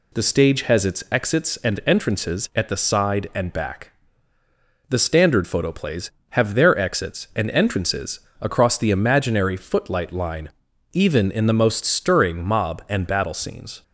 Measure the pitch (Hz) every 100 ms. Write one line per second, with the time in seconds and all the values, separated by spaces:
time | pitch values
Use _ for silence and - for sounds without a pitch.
0 | _ 117 110 - 139 135 - 113 92 -
1 | - 127 - 160 - - 117 104 - 202
2 | - 101 - 90 - - - 95 - 107
3 | 101 101 101 104 90 82 69 - - _
4 | _ _ _ _ _ _ _ _ _ 127
5 | - 160 180 131 87 85 82 - 73 85
6 | - _ _ - 107 104 175 - 92 -
7 | 92 - - - 110 139 226 101 87 -
8 | - - _ _ - - 120 - 113 98
9 | 110 139 131 107 95 95 - - - 92
10 | 82 90 87 80 76 _ _ _ _ 170
11 | 196 139 98 110 110 110 113 - - -
12 | - 180 92 82 90 110 85 80 - 101
13 | 87 98 87 - - - - - _